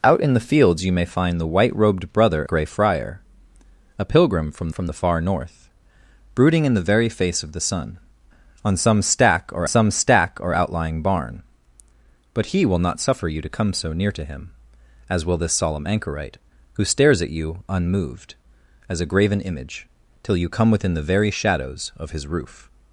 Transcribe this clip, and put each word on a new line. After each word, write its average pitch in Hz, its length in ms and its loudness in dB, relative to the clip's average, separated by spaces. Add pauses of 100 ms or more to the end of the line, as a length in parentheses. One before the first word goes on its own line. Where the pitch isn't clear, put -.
Out 151 180 6
in 143 120 2
the 120 140 0
fields 92 360 4
you 92 80 0
may 87 140 2
find 87 340 -2
the 80 140 -4
white 104 220 2
robed 98 360 2
brother 87 320 2
gray 78 220 0
friar, 85 540 -2 (800)
a 101 80 -4
pilgrim 95 460 2
from 85 180 -6
from 87 160 -6
the 80 60 -6
far 85 280 0
north, 87 500 -6 (640)
brooding 156 300 4
in 127 80 2
the 90 140 0
very 113 200 4
face 90 340 -2
of 76 100 -14
the 82 80 -8
sun, 85 380 -6 (680)
on 98 120 2
some 107 260 2
stack - 500 2
or 85 140 -4
some 110 260 2
stack 95 480 2
or 87 140 -2
outlying 82 480 -2
barn, 82 400 -4 (920)
but 110 120 0
he 185 200 2
will 92 100 2
not 87 240 -2
suffer - 280 -2
you 78 120 -4
to - 80 -10
come 107 240 -2
so 80 220 -6
near 98 160 0
to 80 140 -10
him 71 260 -14 (580)
as 85 160 -2
will 87 140 -2
this 82 160 -2
solemn 78 320 -4
anchorite 80 500 -6 (380)
who 104 100 0
stares 139 380 4
at 73 80 -6
you 80 360 -6
unmoved 90 680 -2 (560)
as 85 100 -4
a 85 60 0
graven 98 340 2
image 71 480 -10 (340)
till 98 140 0
you 87 140 0
come 113 200 2
within 101 220 0
the 78 100 -4
very 98 280 2
shadows 76 680 -4
of 78 140 -10
his 73 160 -8
roof. 76 420 -8 (240)